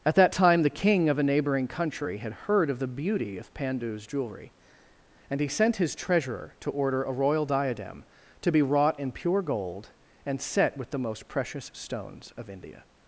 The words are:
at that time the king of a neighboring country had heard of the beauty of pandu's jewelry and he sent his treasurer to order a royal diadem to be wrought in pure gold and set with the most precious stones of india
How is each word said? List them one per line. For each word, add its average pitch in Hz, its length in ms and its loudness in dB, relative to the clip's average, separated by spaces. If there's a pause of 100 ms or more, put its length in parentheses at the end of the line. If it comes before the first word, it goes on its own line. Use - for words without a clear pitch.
at 151 100 2
that 190 160 8
time 170 320 6
the 147 60 6
king 185 400 4
of 139 100 2
a 147 40 2
neighboring 139 440 2
country 113 500 -4
had 107 160 -6
heard 190 360 2
of 127 100 -2
the 131 80 -2
beauty 131 500 -2
of - 160 -12
pandu's 117 540 -4
jewelry 117 440 -6 (800)
and 139 100 -2
he 147 80 0
sent 220 280 2
his 175 200 0
treasurer 131 640 -2
to 143 120 -4
order 135 320 0
a 135 80 -4
royal 139 340 0
diadem 127 600 -4 (360)
to 180 100 2
be 156 100 6
wrought 143 380 4
in 135 120 -4
pure 180 300 0
gold 104 500 -4 (340)
and 135 160 -4
set 156 380 0
with 127 140 -8
the 143 60 -4
most 117 300 -4
precious - 460 -6
stones - 640 -10
of 110 120 -12
india 87 340 -14 (240)